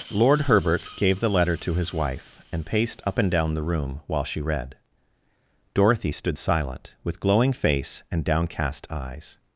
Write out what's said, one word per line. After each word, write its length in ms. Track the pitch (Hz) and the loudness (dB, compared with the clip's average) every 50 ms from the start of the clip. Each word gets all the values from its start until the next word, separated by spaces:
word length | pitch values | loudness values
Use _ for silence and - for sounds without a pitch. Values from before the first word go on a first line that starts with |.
| - - 101 | -12 -4 0
Lord 280 | 101 113 131 147 147 | 2 4 4 4 4
Herbert 400 | 120 127 117 98 82 90 82 85 - - - | 4 4 4 4 4 4 0 0 -2 -8 -4
gave 240 | - 104 95 95 92 | 0 2 2 2 2
the 80 | 113 110 | 0 0
letter 260 | 98 90 87 87 85 | 2 2 2 2 0
to 180 | 80 - 92 82 | -2 -2 -2 0
his 180 | 90 85 - - | 0 -2 -2 -2
wife, 480 | 80 76 67 65 - - - - - - - | -2 -2 -2 -4 -6 -12 -18 -20 -20 -12 -6
and 140 | - 82 78 | -6 -6 -4
paced 360 | - - 107 117 117 - - - | -2 0 0 0 0 -4 -4 -6
up 120 | 98 95 | -4 0
and 140 | - 107 92 | 0 0 2
down 220 | 90 82 80 80 78 | 2 0 0 0 -2
the 80 | 78 | -2
room 400 | 76 82 85 78 71 67 67 71 - | -2 -2 -2 -2 -2 -4 -6 -8 -6
while 180 | - 80 73 69 | -4 -2 -2 -2
she 160 | - - 80 | -4 -6 -4
read. 340 | 73 78 78 67 62 65 - _ _ _ _ _ _ _ _ _ _ _ _ _ _ _ _ _ _ _ _ | -4 -2 -2 -4 -4 -8 -14 _ _ _ _ _ _ _ _ _ _ _ _ _ _ _ _ _ _ _ _
Dorothy 380 | 98 98 107 120 - - 80 | 4 4 4 4 2 0 -4
stood 300 | 73 - - 87 76 | -4 -2 -2 -2 -2
silent, 580 | - - - 85 80 73 65 64 - _ - - _ _ | 0 0 0 0 0 0 -4 -8 -12 _ -20 -20 _ _
with 160 | 87 80 - | -6 -6 0
glowing 320 | - 98 98 113 123 135 | 0 2 4 4 4 2
face 520 | 131 - - 85 71 69 67 - - - - _ | 0 0 2 2 2 2 0 -2 -4 -4 -6 _
and 140 | 90 82 73 | -4 -2 0
downcast 640 | 82 78 80 85 82 - - 78 67 69 - - - | 2 0 0 0 -2 -2 -4 -4 -4 -4 -6 -10 -8
eyes. 480 | 80 73 65 65 64 73 - - - _ _ _ _ | -8 -6 -6 -8 -10 -10 -12 -14 -16 _ _ _ _